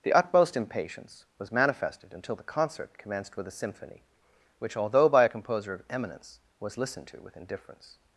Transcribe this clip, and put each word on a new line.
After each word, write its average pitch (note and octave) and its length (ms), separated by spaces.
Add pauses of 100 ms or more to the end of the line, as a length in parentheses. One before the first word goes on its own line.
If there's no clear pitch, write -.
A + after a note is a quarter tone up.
The - 100
utmost F3 440
impatience - 680 (120)
was G2+ 140
manifested A#2+ 600
until F#2 220
the - 80
concert - 540
commenced G2+ 400
with F#2 100
a F#2+ 40
symphony, - 520 (560)
which, A2+ 160
although A2+ 320
by C3+ 180
a A#2+ 40
composer G#2 480
of F#2+ 160
eminence, A#2+ 500 (200)
was G#2 180
listened - 300
to - 120
with F#2+ 160
indifference. - 640 (180)